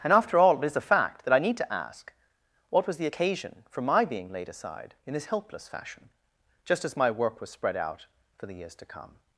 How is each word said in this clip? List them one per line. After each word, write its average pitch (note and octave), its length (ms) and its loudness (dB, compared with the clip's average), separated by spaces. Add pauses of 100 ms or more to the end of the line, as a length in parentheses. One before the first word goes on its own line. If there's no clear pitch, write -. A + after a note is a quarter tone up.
And D3+ 80 2
after G#3+ 260 6
all, F3 200 8
it C3 80 -2
is D3 100 -4
a - 60 2
fact - 460 0
that B2+ 80 4
I C3 60 6
need A#3 180 0
to - 160 -4
ask D2 400 -10 (560)
what F#3 180 2
was E3+ 100 -4
the D#3+ 100 -2
occasion - 680 -4
for - 100 -8
my D#3+ 240 4
being G2 260 -6
laid F#2 180 -8
aside - 460 -14 (120)
in C3+ 60 -8
this D3 140 -6
helpless - 440 -8
fashion, - 420 -14 (540)
just F3 220 -2
as - 100 -6
my B2+ 160 2
work A2 280 -2
was G#2 100 -12
spread F#2+ 260 -4
out D#2+ 300 -6 (320)
for - 80 -12
the G2 100 -14
years E2+ 200 -14
to - 100 -20
come - 260 -18 (260)